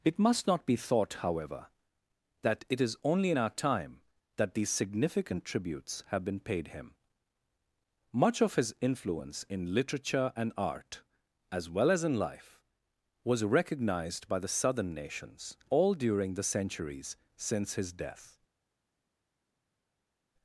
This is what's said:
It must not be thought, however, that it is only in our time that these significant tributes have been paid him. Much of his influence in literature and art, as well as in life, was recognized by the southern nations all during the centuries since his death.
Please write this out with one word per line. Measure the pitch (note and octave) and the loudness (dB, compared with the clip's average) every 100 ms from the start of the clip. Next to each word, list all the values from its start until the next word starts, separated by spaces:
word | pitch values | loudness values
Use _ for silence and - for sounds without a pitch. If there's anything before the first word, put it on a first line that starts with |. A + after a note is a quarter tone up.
It | D#3+ D#3+ | 2 4
must | A3 A#3+ - | 4 4 2
not | F3 | 2
be | - | 2
thought, | A#2+ - A#2+ G2+ - | 0 4 2 2 -2
however, | F2+ E2 D#2 C2+ - _ _ _ _ _ _ _ | -2 -2 -4 -10 -14 _ _ _ _ _ _ _
that | A2+ G#2+ - | 0 0 -2
it | B2+ | 2
is | B2 A2 | 2 2
only | C#3+ F3+ F#3+ | 2 2 2
in | D3 | 2
our | A2 | 0
time | - D3 A2+ C#2 B1+ _ _ _ - | 0 0 0 -4 -14 _ _ _ -2
that | G#2 | 0
these | A2 G#2 | 0 -2
significant | - G2+ G#2 D#3 G3+ F#3 F2+ | 0 -2 0 0 0 -2 -4
tributes | - A2+ F2 C#2+ - - - | -2 -4 -4 -6 -8 -12 -4
have | G2 | -2
been | F2+ G2 | -2 -4
paid | - F#2 D#2 | -4 -4 -4
him. | D#2 B1 _ _ _ _ _ _ _ _ _ _ _ _ | -12 -14 _ _ _ _ _ _ _ _ _ _ _ _
Much | A#2 G3 A#3 | 4 4 4
of | A3 - | 2 2
his | A#2 - | 0 0
influence | B2+ C3 G2+ D#2+ C2+ - - | -2 0 -2 -4 -6 -12 -6
in | F#2+ F2 | -4 0
literature | G#2 - C#3+ - C#3 C3 - | 0 0 -4 -2 0 0 -2
and | A2+ - | -4 -2
art, | F#2 C#2 - - _ _ _ _ _ | -4 -4 -12 -18 _ _ _ _ _
as | F2+ E2 | -6 -2
well | E2+ C3+ | 2 4
as | F#3 | 4
in | E3 A#2+ | 2 0
life, | E2 - - - _ _ _ _ _ _ | 0 -4 -20 -20 _ _ _ _ _ _
was | A#2 A#2+ | -2 0
recognized | G#2 C#3+ F3 D3 A2+ F2 E2 - - | 4 2 2 -2 0 0 -2 -6 -4
by | F#2+ | -2
the | F#2 | -2
southern | - C3 B2+ F#2+ | 0 0 0 -4
nations | D2+ D2 - G#1+ - - - _ | -6 -10 -12 -14 -16 -16 -16 _
all | C#3 G3 | 2 4
during | F3+ A#2+ G2+ F#2+ | 2 2 2 0
the | F#2 | -2
centuries | G2 G#2 G2 - D#2 C#2 - - _ _ | -2 -2 -2 -4 -8 -8 -12 -16 _ _
since | - A2 G2+ | -4 -2 -2
his | - F#2 | -4 -6
death. | F2 D2 - - _ _ _ _ _ _ _ _ _ _ _ _ _ _ _ _ _ _ _ _ _ | -6 -10 -10 -20 _ _ _ _ _ _ _ _ _ _ _ _ _ _ _ _ _ _ _ _ _